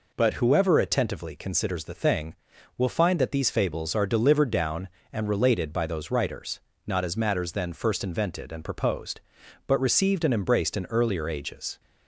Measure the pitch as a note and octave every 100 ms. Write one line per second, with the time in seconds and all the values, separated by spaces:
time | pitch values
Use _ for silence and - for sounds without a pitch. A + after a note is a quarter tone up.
0 | _ - A2+ - A#2+ D3 F#3+ D3 G2 -
1 | A2+ F#2 E2 - F#2+ F2+ G2 F2 - E2
2 | D#3 F#2 D#2 - _ - - - B2 -
3 | E3+ F3+ B2+ C#3 C3 A#2+ F#2+ D#2+ D#2+ A2
4 | G2+ A2 B2 D3 C#3 G2 D#2 E2 G2 _
5 | _ - G#2+ G2+ B2+ G2 D#2 E2+ E2 D#2+
6 | D#2 B2 F#2 C2 - - _ _ - F#2+
7 | F2+ G2 A2 F#2 F2 G2+ F2 E2+ A2+ G2+
8 | G2 F2 G2+ D#2+ C2+ D#2+ - - B2+ D2
9 | A1 - _ _ - - - C3+ C3 -
10 | F#3+ F#3+ D#3 A2+ F#2+ A2+ D#2+ G#2 F#2 A2+
11 | A#2 F#2 D#2 D2+ C#2+ - - - _ _